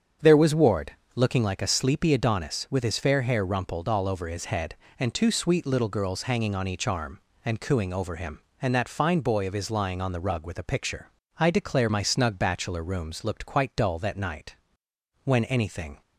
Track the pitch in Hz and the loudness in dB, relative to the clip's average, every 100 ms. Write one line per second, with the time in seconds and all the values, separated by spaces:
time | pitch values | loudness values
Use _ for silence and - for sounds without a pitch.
0 | _ _ 156 151 160 156 139 82 71 - | _ _ 8 8 8 6 4 4 -4 -14
1 | _ - 123 131 104 95 98 - 131 151 | _ 0 2 4 0 0 -2 0 0 2
2 | 170 135 120 101 76 - - 135 117 - | 2 2 2 0 -2 -8 -4 -2 -2 0
3 | 139 139 120 117 92 95 90 85 90 107 | 2 2 2 0 0 -2 -2 -4 -2 0
4 | 95 92 85 85 - 95 78 - - - | 0 -4 -6 -8 -4 -4 -4 -10 -20 -4
5 | 123 - 226 - - 175 139 131 110 104 | -4 2 0 2 0 0 2 0 0 0
6 | 98 95 - 120 107 98 95 90 - 87 | -2 -4 -2 0 0 -2 -4 -4 -2 -4
7 | 73 90 _ _ 117 113 - 135 92 90 | -6 -14 _ _ -6 -4 0 0 0 -4
8 | 90 82 82 - _ _ 131 123 117 - | -4 -6 -8 -10 _ _ 0 0 -2 -2
9 | 151 175 120 107 95 101 92 110 95 90 | 0 0 0 0 -2 -4 -2 -2 -2 -2
10 | 92 87 95 85 82 - - 135 - - | -4 -2 -2 -4 -6 -10 -6 -4 -4 -10
11 | - _ _ - 165 196 - 143 113 104 | -14 _ _ 0 0 0 0 2 2 2
12 | 95 - 120 95 101 87 - 87 82 95 | 0 2 0 2 -2 -2 -4 -6 -4 -4
13 | 80 82 110 - - 143 139 - 104 82 | -4 -6 -6 -6 -4 -2 -2 0 0 0
14 | 101 95 95 76 - - _ _ _ _ | -4 -4 -6 -8 -16 -20 _ _ _ _
15 | _ _ - 127 113 131 101 - 78 71 | _ _ 0 2 2 0 -2 -6 -10 -14
16 | _ | _